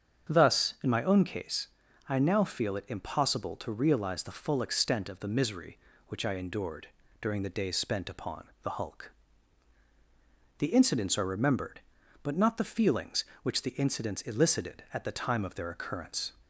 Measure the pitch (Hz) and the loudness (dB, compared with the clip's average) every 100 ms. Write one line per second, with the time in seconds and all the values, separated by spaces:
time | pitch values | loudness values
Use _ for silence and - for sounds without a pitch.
0 | _ _ - 156 139 - - - 131 117 | _ _ 2 6 6 6 -2 0 2 2
1 | 143 202 - 87 - - - _ _ _ | 4 4 4 -2 -6 -8 -8 _ _ _
2 | - 135 147 208 196 - 107 98 - 107 | -2 2 4 2 0 0 -2 -2 -6 -8
3 | - - 135 117 95 85 - 107 151 131 | -2 0 2 0 -4 -8 -8 0 2 2
4 | 98 87 - - - 143 110 - - 120 | 0 -6 -8 -8 -2 -2 -2 -2 0 0
5 | 95 92 101 123 117 95 82 - - _ | -2 -6 -2 0 0 -4 -12 -18 -20 _
6 | _ 104 110 92 92 95 90 78 - _ | _ -6 -4 -4 -4 -4 -4 -8 -14 _
7 | _ - 107 104 95 107 95 - - 104 | _ -6 -2 -2 -2 -2 -2 -2 -2 -4
8 | 87 92 87 78 - _ 95 - 80 - | -4 -8 -8 -8 -14 _ -8 -4 -6 -8
9 | - _ _ _ _ _ _ _ _ _ | -20 _ _ _ _ _ _ _ _ _
10 | _ _ _ _ _ _ 147 240 254 127 | _ _ _ _ _ _ 4 6 6 4
11 | 95 - 95 95 139 135 - - _ _ | 0 0 0 2 2 2 -2 -12 _ _
12 | _ - - 156 220 220 208 - 208 107 | _ -10 -4 2 2 2 -4 2 4 4
13 | 82 - - - 135 - 127 - 139 - | 0 -6 -6 -6 -4 -2 -4 0 0 0
14 | 110 98 - 110 165 - 85 - - - | -4 -4 -6 2 4 4 -2 -14 -10 -6
15 | - - - 117 92 - 85 85 - 90 | -6 -4 -2 -2 -2 -4 -8 -8 -8 -8
16 | 80 - - - | -6 -8 -8 -12